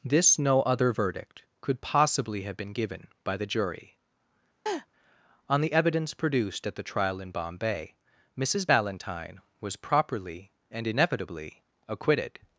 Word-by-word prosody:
"This 155 +5 +8
no 135 -2 +5
other 125 -1 +3
verdict 105 -5 -4 0.2
could 130 -2 -3
possibly 135 -9 +2
have 100 -1 -7
been 100 -1 -8
given 100 -3 -5 0.2
by 95 - -1
the 105 +1 -4
jury. 100 -3 -4 1.5
On 140 +2 +3
the 155 0 0
evidence 160 -1 +2
produced 125 - -1
at - - -3
the - - -8
trial 95 -1 -2
in 95 -1 -11
Bombay 90 +5 -4 0.4
Missus 135 +9 0
Ballantyne 95 - 0 0.2
was 100 -1 -6
properly 100 - -1 0.2
and 115 0 -5
inevitably 110 - -1 0.3
acquitted." - - 0
110 Hz, 135 wpm, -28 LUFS, 95-140 Hz, 1.5 s, This